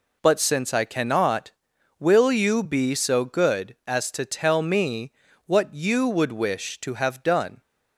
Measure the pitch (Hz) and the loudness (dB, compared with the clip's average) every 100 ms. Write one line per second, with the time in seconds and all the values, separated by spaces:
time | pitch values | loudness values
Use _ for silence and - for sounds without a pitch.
0 | _ _ 156 151 - 143 127 117 113 127 | _ _ 2 4 0 -2 0 -2 -2 -4
1 | 120 151 165 110 - _ _ _ _ _ | 0 2 2 -2 -6 _ _ _ _ _
2 | 147 208 254 240 202 226 185 139 131 139 | 4 6 6 2 2 0 0 -2 0 -2
3 | - 127 127 - 170 101 95 - - 127 | 0 0 -2 0 0 0 -6 -14 -6 -4
4 | - - 131 - 160 160 160 196 170 113 | -4 -8 -8 -2 0 0 0 -2 -2 -6
5 | 123 _ _ _ - 196 160 143 180 240 | -10 _ _ _ 0 0 0 -6 -2 0
6 | 262 185 151 110 110 95 - - - 117 | 0 0 0 0 -2 -2 -8 -10 -10 -4
7 | 131 131 160 175 95 - _ _ _ | -4 -2 0 0 -2 -12 _ _ _